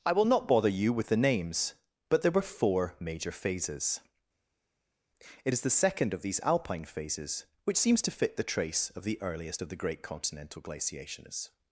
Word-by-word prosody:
I 175 - +3
will 210 +4 +5
not 250 +1 +4
bother 110 -1 +6
you 100 +4 +2
with 115 -2 -2
the 110 - +4
names, 100 - +2 0.3
but 160 - +4
there 175 - +5
were 195 - +4
four 95 - 0
major 80 -2 -5
phases. 90 -7 -1 1.5
It 130 -1 +2
is 125 - +2
the 130 - 0
second 130 - +4
of - - -9
these 100 -1 -1
alpine 145 - 0
phases 75 -1 -5 0.2
which 200 - 0
seems 235 -1 +6
to - - +1
fit 445 +1 -2
the - - 0
trace - - 0
of - - -13
the 110 -1 -3
earliest 85 -4 -5
of - - -7
the - - -8
great - - -5
continental 75 0 -6
glaciations. - - -6
105 Hz, 185 wpm, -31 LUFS, -, 1.5 s, bother